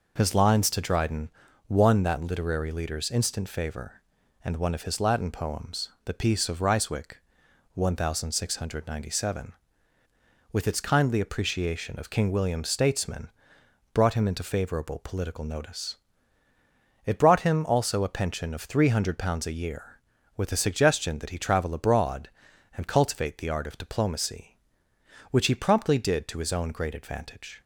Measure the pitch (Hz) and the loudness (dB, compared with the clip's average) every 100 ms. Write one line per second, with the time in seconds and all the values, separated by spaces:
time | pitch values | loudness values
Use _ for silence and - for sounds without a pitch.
0 | _ - 101 98 101 107 101 - - 87 | _ 0 2 6 6 6 4 -2 0 0
1 | 80 78 78 _ - _ _ 98 110 107 | 0 -4 -8 _ -20 _ _ 6 8 6
2 | 90 76 85 87 85 80 78 80 82 78 | 4 0 -2 -2 -2 -2 -2 -4 -6 -6
3 | - 120 117 - 95 - 80 69 - - | -2 0 0 -4 -6 -4 -4 -6 -14 -18
4 | _ _ _ _ 87 82 87 82 - - | _ _ _ _ -6 0 0 -2 -4 0
5 | 107 117 90 - 80 76 85 - - _ | 0 2 -2 -4 -6 -6 -10 -10 -10 _
6 | - - 113 107 - 85 95 107 - 71 | -10 -2 0 2 -2 0 2 2 0 -6
7 | - - _ _ _ _ _ - 92 87 | -10 -20 _ _ _ _ _ 0 0 2
8 | 82 80 80 - 87 - 82 78 78 78 | 0 -2 -4 -4 -4 -6 -6 -8 -8 -8
9 | 78 - 104 85 - - _ _ _ _ | -6 -4 -2 -4 -10 -18 _ _ _ _
10 | _ _ _ _ _ 107 104 - - 143 | _ _ _ _ _ 0 0 -2 2 2
11 | 135 113 98 - 98 - 87 82 - - | 4 2 -2 -2 -4 -2 -2 -4 -8 -12
12 | - - 101 101 95 82 76 - 135 135 | -4 0 2 2 0 -2 -4 0 0 0
13 | - - - _ _ _ _ _ _ - | -6 -8 -12 _ _ _ _ _ _ 2
14 | 113 117 101 90 90 98 92 82 78 78 | 4 4 0 -2 -2 -2 0 -4 -6 -10
15 | - 92 82 78 78 78 76 - - - | -8 -6 -6 -6 -8 -8 -8 -10 -10 -12
16 | _ _ _ _ _ _ _ _ _ _ | _ _ _ _ _ _ _ _ _ _
17 | - 107 151 180 170 156 156 120 117 101 | -6 4 6 6 4 0 2 0 2 0
18 | 95 - 92 - 82 78 - 139 151 113 | -2 -2 -4 -2 -6 -8 -2 4 4 4
19 | 92 85 95 85 82 80 85 71 - - | 0 -2 -2 -2 -4 -4 -6 -6 -14 -20
20 | _ _ _ - 98 - 107 - 147 - | _ _ _ -6 -2 0 -2 4 4 4
21 | - 76 - 90 - 95 87 82 110 117 | -4 -6 -8 -8 0 2 2 0 2 4
22 | 73 67 67 _ - _ _ - 80 139 | 2 -4 -12 _ -20 _ _ -10 2 4
23 | 143 - 76 - 82 78 76 - - - | 4 0 -6 -4 -4 -4 -4 -10 -8 -2
24 | 104 78 - 90 - _ _ _ _ _ | 0 0 -6 -8 -18 _ _ _ _ _
25 | _ - - 127 - 127 - 220 - 139 | _ -20 0 2 2 0 4 4 4 2
26 | 104 82 - 80 80 87 82 - 80 71 | 2 0 -2 -6 -2 -2 -2 -4 -6 -6
27 | - 71 - - - - | -10 -12 -12 -16 -18 -18